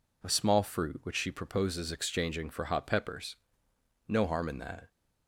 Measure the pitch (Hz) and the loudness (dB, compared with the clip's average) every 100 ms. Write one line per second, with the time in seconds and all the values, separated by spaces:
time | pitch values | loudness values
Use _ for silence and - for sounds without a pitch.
0 | _ _ 98 - 107 104 101 - 80 - | _ _ -2 2 6 6 4 -2 -2 -4
1 | - - 92 - 92 98 95 85 80 80 | -6 -4 -4 -6 -2 2 2 0 -4 -4
2 | - - 85 80 78 - 80 82 - 107 | -2 0 0 -2 -6 -6 -2 -2 2 0
3 | - - - - _ _ _ _ _ _ | 0 -10 -12 -14 _ _ _ _ _ _
4 | - 110 95 82 82 69 62 - - _ | 0 2 2 0 -2 -4 -8 -10 -14 _
5 | _ _ | _ _